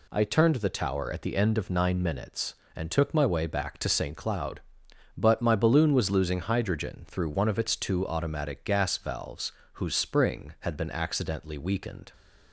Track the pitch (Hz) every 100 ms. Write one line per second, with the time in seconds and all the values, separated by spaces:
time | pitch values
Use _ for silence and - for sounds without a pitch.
0 | _ - 104 - 165 135 98 - 71 69
1 | 62 80 92 - 104 110 95 87 90 90
2 | 90 69 - - - - _ - 82 -
3 | 139 151 127 85 80 73 76 - - -
4 | 78 80 110 101 - - - - - -
5 | - - 110 113 120 110 113 139 156 135
6 | 98 98 90 90 85 120 104 80 67 50
7 | - - 82 78 107 104 113 - - 90
8 | - 82 80 76 73 69 - 101 92 -
9 | - 60 - - - - - - 87 -
10 | - 147 113 58 80 - 90 76 82 82
11 | 82 - 82 78 76 73 80 98 - 50
12 | - - - _ -